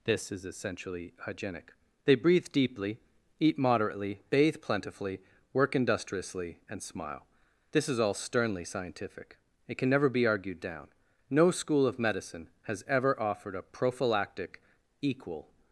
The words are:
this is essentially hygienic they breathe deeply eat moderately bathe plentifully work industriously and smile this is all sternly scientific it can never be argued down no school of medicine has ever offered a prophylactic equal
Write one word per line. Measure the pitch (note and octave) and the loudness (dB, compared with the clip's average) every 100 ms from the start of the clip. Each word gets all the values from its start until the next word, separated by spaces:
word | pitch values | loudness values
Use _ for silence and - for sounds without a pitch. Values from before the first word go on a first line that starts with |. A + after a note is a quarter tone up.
this | - G#2 - | 0 -2 -2
is | G2 | -8
essentially | F#2 - G#2 F2+ F#2+ F2+ E2+ _ | -8 -8 -8 -8 -8 -8 -10 _
hygienic | - G2 G#2 E2 - _ _ _ | -10 -8 -8 -8 -14 _ _ _
they | - | 4
breathe | C3 D#3+ F3+ - | 6 6 4 4
deeply | C#3+ B2+ - G2 A2+ _ _ _ _ | 0 0 0 -6 -6 _ _ _ _
eat | D3+ D#3+ | 2 4
moderately | C3 A#2 G#2 G2+ G2+ G2+ _ | 4 4 2 -2 -6 -6 _
bathe | C3+ D#3 - | 4 4 2
plentifully | - G#2 F2+ - G2 F#2+ _ _ _ | -2 -2 -4 -8 -6 -6 _ _ _
work | C3 C3+ | 0 2
industriously | C#3 A#2 G#2 - G2 - F#2 E2+ D#2+ - | 2 2 0 -2 -6 -6 -8 -8 -10 -14
and | G2 | -12
smile | - F#2 D2+ C2+ _ _ _ _ _ | -10 -10 -8 -10 _ _ _ _ _
this | D#3+ C#3 | 0 0
is | A#2+ | 0
all | G#2+ | 0
sternly | G2 - B2+ A#2 F#2 | 0 -2 0 0 -2
scientific | E2+ G2+ F2+ - F#2+ - - - _ _ - | -6 -8 -8 -10 -12 -12 -20 -20 _ _ -12
it | A#2+ | -2
can | C3 | 2
never | C#3 C#3+ | 4 2
be | B2 | 4
argued | A#2 G#2 F#2 E2 | 2 2 -4 -8
down | F#2 D#2 C#2+ _ _ _ _ | -8 -10 -14 _ _ _ _
no | C#3 F3 | 4 4
school | E3+ - D3 C3 | 4 0 2 2
of | A2+ | 2
medicine | A2+ F#2+ - E2+ E2 _ | -2 -2 -8 -14 -16 _
has | - F#2+ - | -8 -8 -2
ever | C3+ C3+ C3+ | 0 0 0
offered | G#2+ G2 G#2 F#2+ | -2 -4 -8 -10
a | |
prophylactic | - - B2+ B2 B2+ G#2+ G2 - F2 - _ _ _ _ | -12 -2 -2 0 0 0 -2 -8 -12 -12 _ _ _ _
equal | C#3+ B2+ F#2+ D#2 - _ _ | -4 -4 -10 -12 -12 _ _